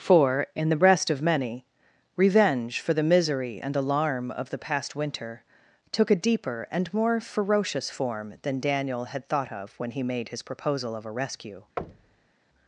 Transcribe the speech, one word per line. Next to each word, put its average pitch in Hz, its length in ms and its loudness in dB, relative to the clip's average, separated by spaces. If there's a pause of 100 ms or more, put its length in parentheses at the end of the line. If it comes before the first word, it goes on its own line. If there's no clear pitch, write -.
For, 143 540 4
in 156 140 0
the 160 60 4
breast 180 360 4
of 139 100 0
many, 135 420 0 (520)
revenge 180 680 4
for - 100 -2
the 151 120 2
misery 151 580 2
and 139 160 -4
alarm 139 560 0
of 131 180 -6
the 139 80 -6
past - 380 -6
winter 131 480 -8 (480)
took 214 180 2
a 214 60 6
deeper 165 560 -2
and 170 220 -2
more 226 260 0
ferocious 208 720 -2
form 107 520 -6
than 135 180 -2
Daniel 139 440 -2
had 131 220 -8
thought 135 240 -2
of 101 260 -10
when 123 140 -6
he 131 120 -4
made 123 260 -2
his 113 120 -10
proposal 127 540 -4
of 107 100 -10
a 110 60 -10
rescue. 110 520 -8 (1040)